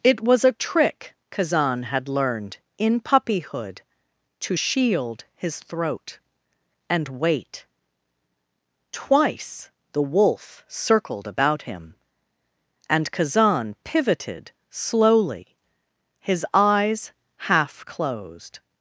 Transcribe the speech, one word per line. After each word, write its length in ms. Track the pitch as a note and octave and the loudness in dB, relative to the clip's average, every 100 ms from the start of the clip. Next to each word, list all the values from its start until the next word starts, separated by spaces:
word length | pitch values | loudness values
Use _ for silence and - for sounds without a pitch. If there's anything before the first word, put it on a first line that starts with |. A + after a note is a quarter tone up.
It 200 | B3+ B3 | 4 2
was 200 | A3+ B3 | 2 4
a 80 | B3+ | 4
trick 600 | - - E4 C4+ - - _ _ | 2 -2 2 0 -2 -20 _ _
Kazan 540 | - E3 E3 C#3+ B2 | -6 0 0 0 -2
had 260 | A#2+ C3+ C3+ | -2 -4 -2
learned 480 | C#3 C3 A2+ G2+ - _ _ | -2 -2 -2 -8 -14 _ _
in 220 | A3 A#3 | 0 0
puppyhood 800 | - C4+ - G3 - C3 G#2 F#2 _ _ _ _ _ _ | 2 2 2 -4 -4 -10 -10 -12 _ _ _ _ _ _
to 160 | - | -4
shield 720 | F3 - C4 B3 F3 A#2+ A2+ - | -2 -2 0 2 0 -4 -10 -16
his 240 | _ F3 - | _ -8 -8
throat, 600 | - E3 E3 B2 - - _ _ _ _ _ _ _ | -10 -4 -4 -4 -10 -20 _ _ _ _ _ _ _
and 220 | E3+ C#3 | -2 -2
wait. 560 | B2+ E3 C#3+ - - _ _ _ _ _ _ _ _ _ _ _ _ _ | -2 0 0 -4 -20 _ _ _ _ _ _ _ _ _ _ _ _ _
Twice 760 | - - C4+ D4 - - - - _ _ | -16 2 4 4 -2 -14 -16 -20 _ _
the 100 | D3 | -4
wolf 640 | C#3+ E3+ G3+ G2+ - - _ | 0 4 4 2 -10 -20 _
circled 600 | - - A3 - G#2+ G#2 | -10 2 2 2 -8 -6
about 360 | G2+ C#3 D3+ | 0 0 0
him, 320 | - F2+ E2 - _ _ _ _ _ _ _ _ - | -6 -12 -14 -20 _ _ _ _ _ _ _ _ -2
and 200 | D#3 D3+ | -2 0
Kazan 640 | - D3+ G#3+ G#3+ D#3 A2 G2+ | -2 0 4 4 2 -4 -10
pivoted 680 | - D#4+ B3 - - E2+ - _ _ | -2 -2 0 -2 -4 -12 -16 _ _
slowly, 880 | - - A3+ A3 A3+ F3+ F#2 - _ _ _ _ _ _ _ | -12 -4 2 6 4 2 -6 -14 _ _ _ _ _ _ _
his 240 | - F3+ - | -4 -4 2
eyes 600 | - G#3 G#3 G#3 A3 - _ _ _ - | 4 4 2 0 -4 -8 _ _ _ 2
half 340 | F3 D3 - - | 2 2 -8 -16
closed. 720 | - D3+ A#2 F2+ E2+ - - _ _ | -6 -4 -4 -10 -16 -20 -20 _ _